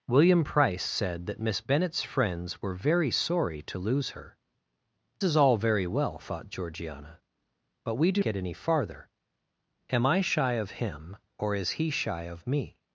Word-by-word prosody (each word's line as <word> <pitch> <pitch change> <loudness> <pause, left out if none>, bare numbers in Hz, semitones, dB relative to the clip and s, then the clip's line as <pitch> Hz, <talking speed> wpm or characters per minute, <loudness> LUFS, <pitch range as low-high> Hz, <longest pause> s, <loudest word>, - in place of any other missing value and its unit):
William 165 +7 +7
Price 140 -11 +2
said 90 -5 -2
that 105 +1 -5
Miss 110 -4 -1
Bennet's 165 +5 +1
friends 90 -9 -2
were 95 -2 -3
very 150 - +2
sorry 160 - +1
to 95 - -7
lose 125 +8 0
her. - - -15 0.9
"Is 160 -5 +3
all 135 -5 +7
very 105 -4 +1
well," - - -1
thought - - -8
Georgiana, 80 -3 -8 0.6
"but 115 - -3
we 165 +9 +3
do 200 +1 +2
get 110 - -1
any 90 -2 -4
farther. 155 - -2 0.8
Am 120 0 +2
I 170 +8 +4
shy 130 -8 +2
of 110 -5 -4
him, 80 +7 -6 0.2
or 105 0 -1
is 100 -3 -1
he 160 0 -1
shy 85 - -2
of 85 +2 -11
me? 140 -1 -2
110 Hz, 165 wpm, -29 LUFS, 90-150 Hz, 0.9 s, William